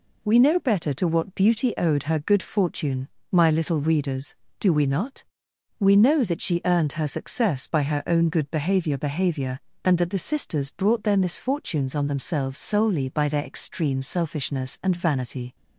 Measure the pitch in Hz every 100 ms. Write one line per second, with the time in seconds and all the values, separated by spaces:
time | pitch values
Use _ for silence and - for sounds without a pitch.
0 | _ _ 208 233 269 349 - 196 151 135
1 | 170 165 - - 202 226 247 - 175 147
2 | 147 160 - 202 - - 180 - 143 131
3 | 131 - _ 175 165 156 160 160 151 156
4 | 139 131 139 - - _ 202 151 139 139
5 | 262 - - _ _ _ _ _ 196 196
6 | 233 311 196 170 - 170 185 175 151 156
7 | 151 156 - - 220 135 - 156 143 147
8 | - 165 165 160 143 151 151 196 160 139
9 | 143 147 185 151 131 131 - - 185 180
10 | 175 196 - 302 - 151 139 - 196 226
11 | 214 202 185 - - 285 - 151 131 147
12 | 143 139 - 151 135 135 - 208 220 170
13 | 135 - 147 147 - - - - 147 135
14 | 131 - 165 147 - 139 131 - 190 175
15 | 165 139 127 131 123 _ _